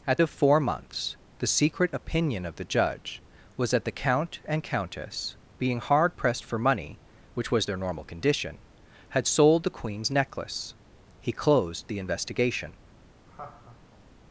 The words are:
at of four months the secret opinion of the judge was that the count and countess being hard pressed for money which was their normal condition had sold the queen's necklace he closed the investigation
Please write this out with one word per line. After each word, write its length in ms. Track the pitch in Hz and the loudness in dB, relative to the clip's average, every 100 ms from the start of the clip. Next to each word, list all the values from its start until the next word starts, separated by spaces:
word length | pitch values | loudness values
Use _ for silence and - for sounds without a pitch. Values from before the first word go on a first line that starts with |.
| - | 0
at 100 | 131 | 2
of 80 | 165 | 2
four 320 | - 139 151 | 4 4 4
months 560 | 131 64 - - - - - - | 2 -2 -8 -8 -8 -10 -20 -6
the 80 | - | -2
secret 420 | - 151 - 175 | 2 2 2 -2
opinion 540 | 131 - 160 165 104 87 | -2 -2 0 0 0 -4
of 100 | - | -8
the 80 | |
judge 580 | 92 120 90 - - - - - - - | -2 2 2 0 -12 -16 -20 -20 -16 -4
was 140 | 123 | 0
that 120 | 117 | 0
the 80 | 113 | 0
count 480 | - 135 131 165 - - | -4 0 0 -2 -8 -4
and 160 | 156 | -4
countess 720 | - 120 87 - - - - - - - | -2 -4 -4 -8 -10 -10 -10 -12 -20 -4
being 220 | 127 120 | -2 -2
hard 360 | - 143 170 - | 2 4 4 2
pressed 300 | 127 120 - | 0 0 -4
for 120 | 113 | 0
money 440 | 127 117 76 - - - - | 0 0 -4 -14 -20 -20 -10
which 180 | - - | -6 0
was 140 | 117 101 | 0 0
their 120 | 92 | -2
normal 280 | 92 85 87 | -4 -4 -10
condition 540 | 85 139 143 82 78 - - - - - | -2 0 0 -4 -12 -20 -20 -20 -20 -4
had 180 | 131 123 | -2 0
sold 360 | - 151 165 | 6 6 6
the 140 | 156 - | 0 -6
queen's 320 | 113 104 107 | -8 -6 0
necklace 640 | 139 135 - - - - - - - - - | 0 0 -6 -8 -10 -12 -16 -20 -20 -20 -8
he 140 | - | -6
closed 560 | - - 143 87 85 - | 0 4 4 2 -6 -8
the 100 | 101 | -8
investigation 760 | 90 85 - - 123 - 80 - - - - - - - 143 - - 117 - - - - - | -4 -4 -4 0 0 0 -8 -16 -20 -20 -20 -20 -20 -18 -18 -18 -20 -20 -20 -20 -20 -20 -20